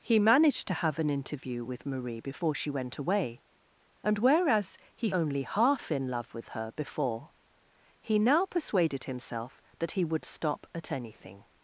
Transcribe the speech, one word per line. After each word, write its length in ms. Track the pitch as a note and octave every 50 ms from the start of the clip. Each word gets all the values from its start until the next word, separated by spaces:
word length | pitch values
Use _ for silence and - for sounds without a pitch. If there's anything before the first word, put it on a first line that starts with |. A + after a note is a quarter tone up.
| _
He 140 | - A3+
managed 500 | G#3+ G3+ A3 A#3+ D4 D#4+ D4+ - - -
to 60 | - F3+
have 240 | - - D#3+ D3
an 140 | - D#3+ D3+
interview 520 | C#3+ C#3 C3+ - D#3 C3 - C3 B2 A#2+ A#2+
with 220 | A#2+ B2+ A#2+ -
Marie 360 | C#3+ C3+ C3 B2 B2 A#2 A2+
before 340 | - C#3 C3+ - F3 D#3+ C#3+
she 160 | - - D3+
went 260 | C#3 C#3 B2+ B2 -
away, 440 | - C3+ D#3+ G3 G#3 D3+ A#2+ A#2+ B2+ _ _ _ _ _ _ _ _ _ _ _ _ -
and 140 | G#3+ G#3+
whereas 640 | - G#3+ B3+ C#4+ E4+ F#4 D#4+ A#3 G#3 G3 - - - - _ _
he 140 | _ - G#3
only 320 | - F3 E3 D3+ C#3 C#3 C3+
half 480 | - - G3+ A#3 C4+ C#4+ - - -
in 160 | D#3 C#3 C3+
love 260 | B2+ B2+ A#2+ A#2 - -
with 160 | A#2 - -
her 220 | - A2+ A2+ A2
before, 580 | - - C#3+ - - - C#3+ B2+ A2+ A#2 C#3+ - _ _ _ _ _ _ _ _ _ _ _ _ _ _
he 180 | _ - G#3+
now 280 | G#3 G#3+ A#3 C#4+ E4 F#4+
persuaded 580 | - - E4+ - - - F#3 E3+ D#3 - C3 -
himself 580 | - B2+ B2+ - - A#2+ A#2 A#2 - - - _ _ -
that 140 | _ E3 E3+
he 120 | - G3 F3
would 220 | D#3 D#3+ D3+ -
stop 400 | - - - - D3+ D3 - - _ -
at 180 | E3+ - -
anything. 520 | D3+ C3 A#2+ A2+ G#2 - - G2 G2 G2 G#2+ _ _ _